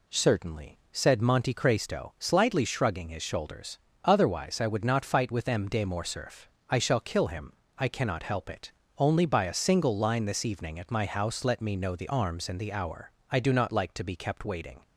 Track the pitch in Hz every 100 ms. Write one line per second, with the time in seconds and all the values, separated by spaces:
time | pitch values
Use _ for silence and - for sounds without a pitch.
0 | _ - 147 101 87 78 73 - _ -
1 | 156 120 120 127 131 123 139 107 - 80
2 | - _ - 175 240 208 - - 120 87
3 | 82 82 - 90 76 - - - _ _
4 | - 196 147 82 69 - 113 104 117 135
5 | - 143 127 120 - 113 98 117 98 87
6 | - - - - - _ - 127 - 123
7 | - 208 135 80 - _ _ - 131 -
8 | 120 98 - 104 - 80 - _ _ -
9 | 143 160 175 120 92 - - 185 151 101
10 | 107 117 104 101 120 98 82 80 90 113
11 | 101 101 107 - 131 120 110 98 95 90
12 | 95 135 92 85 - 92 104 101 87 -
13 | - _ _ 135 127 127 117 107 92 -
14 | 95 90 - - 104 90 71 64 _